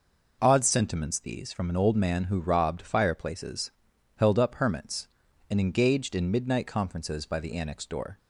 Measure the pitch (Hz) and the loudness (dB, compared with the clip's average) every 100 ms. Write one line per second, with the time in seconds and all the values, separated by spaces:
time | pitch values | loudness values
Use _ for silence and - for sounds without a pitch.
0 | _ _ _ _ 123 135 127 123 107 85 | _ _ _ _ 4 4 4 0 0 -2
1 | 73 - - - - - 87 87 104 110 | -4 -6 -8 -10 -10 -4 -2 2 4 4
2 | 90 87 90 98 82 85 80 85 - 113 | 2 0 0 -2 2 2 2 -2 -4 0
3 | 101 80 78 78 - - - _ _ _ | 0 0 -6 -8 -10 -8 -10 _ _ _
4 | _ _ 110 101 120 - 127 73 - - | _ _ 4 4 0 0 -2 -2 -6 -12
5 | - _ _ _ _ 101 95 101 123 139 | -12 _ _ _ _ 0 2 2 2 2
6 | 127 95 87 113 123 127 - 110 92 85 | -2 -2 0 0 0 -2 -2 -4 -4 -6
7 | 80 76 - 82 80 82 78 71 - 76 | -6 -8 -4 -6 -4 -6 -6 -8 -8 -8
8 | - 95 | -8 -12